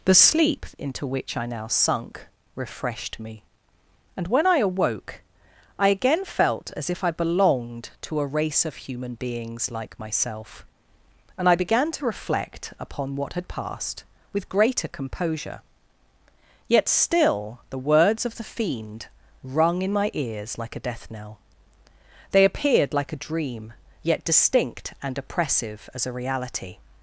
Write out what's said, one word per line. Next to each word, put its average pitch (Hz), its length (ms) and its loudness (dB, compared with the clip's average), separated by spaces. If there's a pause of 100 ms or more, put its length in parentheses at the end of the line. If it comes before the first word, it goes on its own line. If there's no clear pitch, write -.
The 190 100 8
sleep 294 500 6 (140)
into 143 260 -6
which 131 320 -4
I 120 80 -2
now 113 220 -6
sunk - 580 -2 (300)
refreshed - 640 -6
me; 110 240 -10 (720)
and 170 100 -4
when 277 200 4
I 359 100 4
awoke, 185 640 0 (560)
I 196 120 4
again 269 360 2
felt 135 500 0
as 147 140 -4
if 180 140 -2
I 180 80 2
belonged 170 800 0 (100)
to 151 180 -4
a 143 60 0
race 151 400 0
of 156 120 -6
human 123 360 -8
beings 117 560 -6
like 113 300 -8
myself, 110 680 -6 (720)
and 180 100 2
I 180 60 8
began 220 380 2
to - 140 -6
reflect - 720 -4
upon 135 360 -6
what 139 180 -4
had - 180 -6
passed - 560 -8 (260)
with 202 160 -4
greater 214 400 2
composure; - 760 -4 (1040)
yet 226 180 6
still 120 720 2 (100)
the 135 100 -6
words 156 460 4
of 233 120 -4
the - 80 -8
fiend 113 600 -4 (360)
rung 160 380 2
in 190 100 0
my 202 220 2
ears 110 440 -4
like 117 200 -6
a 151 80 -8
death 117 260 -6
knell, 107 300 -12 (920)
they 190 140 8
appeared 196 480 4
like 143 180 0
a 139 120 -6
dream, 123 500 -4 (280)
yet 156 220 0
distinct - 680 2 (100)
and 135 160 -4
oppressive 123 720 -4
as 127 140 -4
a 127 60 -4
reality. 123 640 -4 (260)